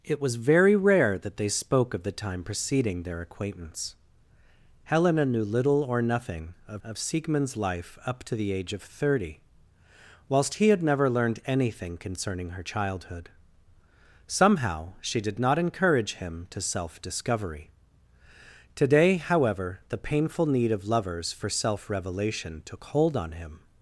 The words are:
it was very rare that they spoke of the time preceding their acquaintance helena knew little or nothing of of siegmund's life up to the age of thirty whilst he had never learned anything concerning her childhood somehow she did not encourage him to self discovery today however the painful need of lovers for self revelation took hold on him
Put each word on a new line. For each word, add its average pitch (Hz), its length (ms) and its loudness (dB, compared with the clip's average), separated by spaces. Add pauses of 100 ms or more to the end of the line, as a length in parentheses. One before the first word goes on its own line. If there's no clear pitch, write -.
it 147 180 -4
was 131 140 -2
very 160 400 8
rare 185 440 4
that - 180 -10
they 104 120 0
spoke 127 440 2
of 90 100 -6
the 101 80 -2
time 92 320 -6
preceding 101 600 -2
their 85 180 -6
acquaintance - 760 -10 (880)
helena 160 400 4
knew 117 200 0
little 127 380 2
or 120 180 -2
nothing 98 520 -4 (140)
of 107 160 -12
of 110 160 -12
siegmund's 147 580 -2
life 92 500 -4
up 127 180 -6
to - 120 -6
the 101 180 -2
age 95 180 -4
of 101 100 -8
thirty 117 600 -2 (880)
whilst 139 260 2
he 214 140 4
had 196 120 4
never 143 280 2
learned 120 360 0
anything 113 520 -2
concerning 90 540 -8
her 92 120 -10
childhood 92 720 -6 (960)
somehow 117 760 2
she - 180 -4
did 104 200 -4
not 131 200 2
encourage 170 560 0
him 85 360 -10
to 98 100 -8
self 85 400 -6
discovery 90 680 -6 (1040)
today 156 420 6
however 107 600 0 (100)
the 110 80 -6
painful 156 480 -2
need 123 260 2
of 98 160 -2
lovers 95 460 -2
for - 160 -6
self 104 400 -4
revelation 95 720 -4
took - 200 -16
hold 151 340 0
on 80 140 -4
him 80 320 -14 (180)